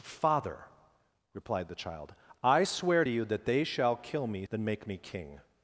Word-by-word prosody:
"Father," 155 -3 0 0.7
replied 90 -2 -5
the 90 - -12
child, 80 -5 -10 0.3
"I - - +7
swear 180 -3 +3
to 130 - 0
you 115 -1 0
that 105 -1 -3
they 135 +6 +2
shall 120 -5 +2
kill 120 +2 -4
me 95 -3 -5
than 110 -1 -4
make 110 -1 -3
me 100 -2 -6
king." 75 -7 -12
110 Hz, 180 wpm, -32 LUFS, 95-140 Hz, 0.7 s, I